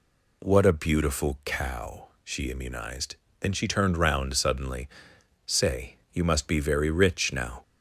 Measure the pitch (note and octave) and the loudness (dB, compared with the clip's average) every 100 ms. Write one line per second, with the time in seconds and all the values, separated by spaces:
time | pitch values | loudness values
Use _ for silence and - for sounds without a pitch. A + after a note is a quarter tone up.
0 | _ _ _ _ F#2+ G2 F#2+ D#2 D#2+ D#2 | _ _ _ _ 4 6 6 4 2 2
1 | D2 - D2 C#2 - - C2+ A#1+ - - | 2 0 -4 -4 -6 -4 -4 -6 -10 -14
2 | - _ - - B1+ B1+ B1 A#1+ A1 B1+ | -20 _ -12 -6 -6 -6 -8 -8 -10 -8
3 | - - _ _ G2 G2 A2+ - G2 E2+ | -10 -10 _ _ -4 -2 -2 2 2 4
4 | E2 C#2 C2+ C#2 C2+ C2 C2 B1+ B1 - | 2 2 -2 0 0 -2 -6 -8 -10 -16
5 | - - _ _ - - F#2+ B1+ B1 - | -20 -20 _ _ -4 0 0 -2 -10 -20
6 | _ - E2+ D2+ - D2+ D2 D2 D2+ E2 | _ -2 2 0 0 -2 2 0 0 4
7 | F#2+ - - C2+ A#1+ - _ _ | 2 2 -4 -4 -6 -10 _ _